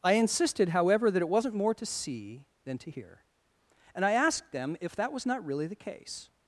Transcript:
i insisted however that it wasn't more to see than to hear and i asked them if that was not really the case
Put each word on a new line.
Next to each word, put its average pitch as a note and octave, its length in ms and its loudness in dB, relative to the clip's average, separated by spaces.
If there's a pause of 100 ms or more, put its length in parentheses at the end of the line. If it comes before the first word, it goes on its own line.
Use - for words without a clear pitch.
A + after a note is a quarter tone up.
i F3+ 100 6
insisted A3 560 2
however F#3+ 420 4
that F#3 100 2
it E3 80 0
wasn't A3 260 0
more G#3 200 2
to A3+ 100 -10
see A#2+ 640 -8 (180)
than C3 140 -8
to E3 120 -14
hear G2+ 360 -16 (720)
and F#3 100 0
i G#3 80 2
asked D4 400 0
them C#3 280 -4
if F3 140 -6
that B3 180 -2
was B3+ 140 -6
not B3 180 -2
really D3 220 -4
the F#3+ 80 -8
case - 560 -14 (160)